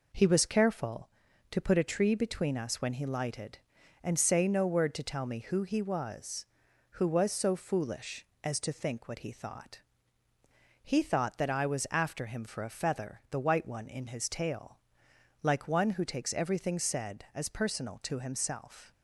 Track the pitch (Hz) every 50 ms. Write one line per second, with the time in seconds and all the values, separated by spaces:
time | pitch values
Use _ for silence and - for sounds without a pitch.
0 | _ _ - - 202 175 180 160 - - - 220 220 226 - - - 113 113 127
1 | - _ _ _ _ _ _ _ _ _ - 185 - - 190 170 160 - - -
2 | 202 208 220 214 233 226 - - 170 147 135 123 113 120 - - - 123 127 127
3 | 147 135 131 127 127 120 113 - 104 107 - - _ _ _ _ - - _ _
4 | - 175 170 - - - 185 170 180 196 196 196 190 185 170 170 160 151 - -
5 | 143 - - 139 131 123 120 113 117 - 185 190 202 180 220 214 202 196 190 165
6 | 135 113 98 - - - - - - _ _ _ _ _ _ _ _ _ - -
7 | 185 170 156 170 196 208 - - - 196 185 175 - - 196 185 160 117 95 -
8 | - - - - - _ _ _ - 151 147 - - 156 143 - - 135 123 113
9 | - - 117 - - 110 110 - - 110 - - - - - - _ _ _ _
10 | _ _ _ _ _ _ _ _ _ _ _ _ _ _ _ _ _ - 262 302
11 | - - - 139 123 110 - - 151 135 135 135 143 143 143 135 139 - - 160
12 | 165 156 - - 127 107 123 120 113 - - 113 107 113 - - - 165 147 -
13 | 104 107 - - _ _ - 139 131 156 160 165 - - 120 113 110 - - 135
14 | 127 117 123 151 - - - - 165 165 135 107 - - - _ _ _ _ _
15 | _ _ _ _ _ _ _ _ - 151 143 139 - - 156 170 196 220 196 185
16 | 175 - - 131 120 - - - 165 165 190 175 - 185 175 175 - - - 135
17 | 110 104 98 107 - - _ 139 151 - - - 220 208 - - 135 110 101 113
18 | - - 143 123 127 131 131 - - - 139 110 - - - - - - _ _